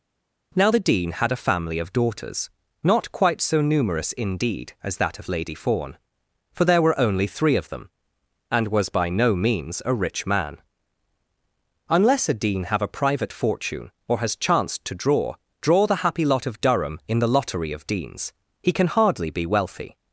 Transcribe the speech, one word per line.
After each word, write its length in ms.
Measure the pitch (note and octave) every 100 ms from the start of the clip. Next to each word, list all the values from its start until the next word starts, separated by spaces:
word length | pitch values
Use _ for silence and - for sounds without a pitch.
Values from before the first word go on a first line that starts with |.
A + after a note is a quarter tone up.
| _ _ _ _ _
Now 160 | F#3 G3+
the 120 | A3+
dean 320 | F3 G#2 E2+
had 180 | E2 A#2
a 160 | B2+ -
family 320 | F2+ E2 D#2+
of 140 | E2+
daughters, 580 | B2 A#2+ - - - - _ _ _
not 300 | E3 A#3 -
quite 280 | - F3+ D#3+
so 200 | - D#3
numerous 500 | D3 D3+ A2 D#2+ -
indeed 600 | - G#2 F#2 A#2+ D#2+ B1 -
as 140 | G2+ -
that 220 | F2+ -
of 100 | -
Lady 260 | F2 D#2+
Fawn, 420 | D#2 - G#2 C#2 - _ _ _ _ _
for 120 | -
there 180 | E3+ F3
were 160 | D#3+ -
only 300 | A#2 F#2+ G2+
three 260 | - D#3
of 140 | A2+ -
them, 200 | B1+ - _ _ _ _ _ _
and 160 | A#2+ G#2+
was 220 | G#2+ F#2+
by 200 | F#2+ F2
no 280 | F2+ A#2+ F#2
means 440 | A2 G2+ C#2+ -
a 100 | -
rich 320 | A#2+ F2+ - -
man. 300 | G2+ D#2 C#2+ _ _ _ _ _ _ _ _ _ _ _ _ _
Unless 400 | E3+ G#3+ C#4 -
a 60 |
dean 300 | A#2 A2 F#2+
have 180 | F2 G#2
a 60 | G2+
private 440 | - C#3 C#3 G#2
fortune, 580 | - A#2 - - C#2+ A#1 _ -
or 100 | A#2
has 160 | A2
chanced 500 | - - E3 F#2 - -
to 80 |
draw 400 | F2+ C#3 C#3+ B1+ - _ _
draw 260 | - F3 G#3
the 100 | F#3
happy 280 | F3 -
lot 220 | D3 C3 C3
of 120 | G#2+
Durham 380 | C3 A2+ D2 D#2+ -
in 100 | A#2
the 80 | A#2
lottery 460 | C3+ - F2+ D#2+
of 120 | D2+
deans, 460 | - G#2 B1+ G1+ - _ _ _
he 80 | -
can 160 | D#3+ F3+
hardly 420 | - A3 C3 E2
be 160 | F2
wealthy. 540 | E2+ G#2 F#2 - - _ _